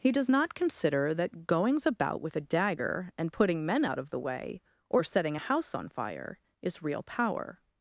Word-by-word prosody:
He 260 - +5
does 270 0 +2
not 280 +5 +4
consider 155 - +1
that 170 0 -3
goings 220 - +3
about 285 -9 +1
with 160 0 -6
a 155 - 0
dagger 180 +3 0
and 165 0 -1
putting 170 -5 +2
men 280 - +3
out - - 0
of 135 - -9
the - - -3
way, 130 -2 -6 0.3
or - - +4
setting 155 -3 +1
a - - -3
house 280 - -1
on - - -5
fire, - - -7 0.2
is 175 - -5
real 145 -1 -3
power. 240 -1 -2
175 Hz, 200 wpm, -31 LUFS, 155-260 Hz, 0.3 s, He